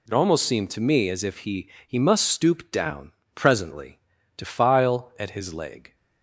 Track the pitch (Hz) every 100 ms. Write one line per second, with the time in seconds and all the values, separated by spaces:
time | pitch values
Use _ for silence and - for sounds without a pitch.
0 | _ 113 190 156 - 117 98 - 120 151
1 | 95 92 101 - 107 98 - - _ 123
2 | 147 208 - - 165 165 - 101 82 71
3 | 69 _ _ - 147 117 82 76 65 _
4 | _ _ _ - - - 123 131 127 123
5 | 123 - 101 104 92 82 76 - - _
6 | _ _